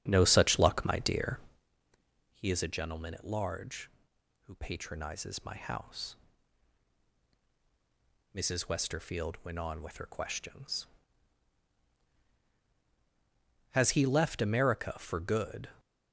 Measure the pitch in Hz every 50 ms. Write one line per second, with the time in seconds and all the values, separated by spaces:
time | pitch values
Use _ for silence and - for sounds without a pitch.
0 | _ - 98 92 90 - - 104 87 - - - 85 82 - - - - 82 85
1 | - - - - - - 131 - - - _ _ _ _ _ _ _ _ _ _
2 | _ _ _ _ _ _ _ - - 98 90 87 - 82 - - 82 82 80 80
3 | 80 82 85 - - 87 107 107 101 90 87 87 - 127 - - - - - _
4 | _ _ _ _ _ _ _ _ _ - 95 _ - - 87 80 - - 87 78
5 | 76 76 85 - - - 87 - - - - - - - - - - - - -
6 | - - - _ - _ _ _ _ _ _ _ _ _ _ _ _ _ _ _
7 | _ _ _ _ _ _ _ _ _ _ _ _ _ _ _ _ _ _ _ _
8 | _ _ _ _ _ _ - 101 87 - 90 87 - - 85 82 - - - 80
9 | - - 87 85 80 82 80 - - 87 85 82 85 80 78 78 78 78 - -
10 | - - - - - - - - - - - - 139 - - - - - - -
11 | _ _ _ _ _ _ _ _ _ _ _ _ _ _ _ _ _ _ _ _
12 | _ _ _ _ _ _ _ _ _ _ _ _ _ _ _ _ _ _ _ _
13 | _ _ _ _ _ _ _ _ _ _ _ _ _ _ - 131 123 - - 151
14 | 139 131 131 151 165 - - - 113 104 110 120 135 131 110 - - - - -
15 | - - - 85 90 95 107 110 101 - - - 117 - - - _ _ _ _
16 | _ _